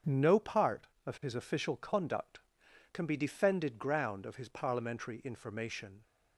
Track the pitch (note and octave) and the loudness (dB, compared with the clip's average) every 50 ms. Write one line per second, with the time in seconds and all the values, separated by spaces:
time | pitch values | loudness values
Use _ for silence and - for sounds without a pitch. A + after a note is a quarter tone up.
0 | _ D#3 C3+ C3+ C#3 D#3+ F#3+ A3 - - - A3 F#3 B2+ G#2 - - _ _ _ | _ 2 4 6 8 8 8 6 4 2 2 4 4 4 2 -2 -10 _ _ _
1 | _ C3 A#2+ - - C3+ A2 B2 - - - D3 - - C#3 - - - - G3+ | _ -10 -8 -6 -6 -4 -4 -6 -4 -2 -2 -2 0 -2 -4 -4 -4 -2 0 0
2 | F3 C3 A#2 - - _ - - _ _ _ _ _ - - - - _ - - | 0 0 -2 -4 -4 _ -18 -20 _ _ _ _ _ -20 -20 -20 -20 _ -6 -6
3 | F3 D#3 D3+ C3 D3 C3+ - - G#3 G3 F#3+ F#3 D#3 C#3+ A#2 G#2+ - C3+ D3 D#3 | -2 -2 0 0 0 -2 0 4 4 4 4 4 0 -2 -4 -2 -2 0 2 2
4 | C3+ A2 G2+ F#2+ F#2+ A2+ G#2+ - B2 G#2+ _ - - C3+ B2 B2 A#2 A#2 A#2 A2 | 0 -2 -4 -6 -8 -10 -10 -10 -14 -12 _ -4 -2 0 0 0 -2 -4 -6 -6
5 | - - A2 A#2 - C3 A2+ - - A#2+ G#2 A2 A2+ A2+ - - - G2 F#2+ G#2 | -8 -10 -10 -8 -8 -10 -10 -8 -10 -8 -6 -6 -6 -6 -6 -10 -12 -14 -16 -20
6 | A2 _ _ _ _ _ _ | -20 _ _ _ _ _ _